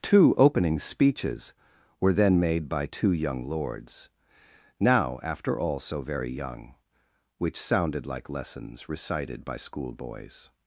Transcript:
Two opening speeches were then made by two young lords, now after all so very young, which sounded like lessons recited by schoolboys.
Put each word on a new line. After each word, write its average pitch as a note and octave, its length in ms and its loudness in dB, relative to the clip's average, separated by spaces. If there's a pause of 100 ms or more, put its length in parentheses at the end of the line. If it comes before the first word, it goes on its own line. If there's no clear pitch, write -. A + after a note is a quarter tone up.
Two F#3+ 360 8
opening F#2 420 4
speeches - 720 -2 (460)
were F#2+ 140 4
then F#2 260 6
made E2 280 0
by D2 200 -2
two G2 260 0
young C#2+ 360 -2
lords, B1+ 640 -8 (680)
now G2 420 2
after - 380 -6
all D2+ 200 -2
so D2 220 -6
very C2 300 -6
young, B1 440 -10 (640)
which E2+ 220 -4
sounded D#2 480 0
like C2 220 -8
lessons B1 580 -10
recited C#2+ 560 -6
by B1 140 -8
schoolboys. A#1 960 -10 (160)